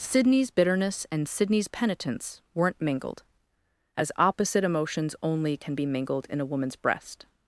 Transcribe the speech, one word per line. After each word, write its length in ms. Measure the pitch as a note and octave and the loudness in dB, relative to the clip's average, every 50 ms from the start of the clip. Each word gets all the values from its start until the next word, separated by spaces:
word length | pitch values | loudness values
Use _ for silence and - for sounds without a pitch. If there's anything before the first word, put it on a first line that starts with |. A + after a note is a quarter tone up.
Sydney's 480 | - - - C4 B3+ B3+ C4 C4 C4+ | -6 2 2 4 6 6 4 4 2
bitterness 600 | B3 _ - F3+ F3+ F#3 F#3+ F#3+ G3 G3 - - - | 2 _ 2 4 4 4 2 0 0 -2 -6 -8 -4
and 180 | D#3+ D#3 D3 - | -2 -2 -2 -2
Sydney's 400 | - - G#3+ G3 G#3+ G#3+ G3 - | 0 -2 2 2 2 0 0 -2
penitence 720 | - - A#3+ A3 F3+ - - C#3+ A2+ - - - - - _ _ _ | -4 -2 0 0 -2 -2 -4 -6 -6 -6 -8 -12 -14 -16 _ _ _
weren't 260 | E3 E3+ F3+ - _ | 0 0 0 0 _
mingled, 440 | D#3+ D3+ C3+ C3 - - - - _ _ _ _ _ _ _ _ _ _ _ _ _ _ _ | -2 -2 -2 -2 -4 -8 -10 -12 _ _ _ _ _ _ _ _ _ _ _ _ _ _ _
as 160 | - D#3 D3+ - | -4 -4 -4 2
opposite 460 | - E3 F#3+ - - G#3 - - G3+ F#3+ | 2 2 2 4 0 -2 0 2 2 2
emotions 520 | F3+ E3+ D#3 D#3 - - E3 D#3 D3+ - - - | 2 0 0 -2 -2 -2 -2 -2 -4 -4 -4 -2
only 320 | D#3+ D#3+ D#3+ D#3 D3+ D3 | -2 0 0 0 -2 -2
can 180 | - - - C#3+ | -4 -4 -6 -4
be 100 | C#3 C#3+ | -2 -2
mingled 400 | C#3+ C3+ C3 C3+ - C#3 C3+ - - | -2 -2 -2 -2 -2 -4 -4 -4 -4
in 100 | - D3 | -4 -4
a 60 | C#3 | -4
woman's 300 | C3+ D3 C3+ C3+ C3 - | -2 -2 -2 -2 -4 -6
breast. 500 | _ - B2+ F#2+ - - - - _ - _ _ _ _ | _ 0 0 0 0 -4 -16 -20 _ -20 _ _ _ _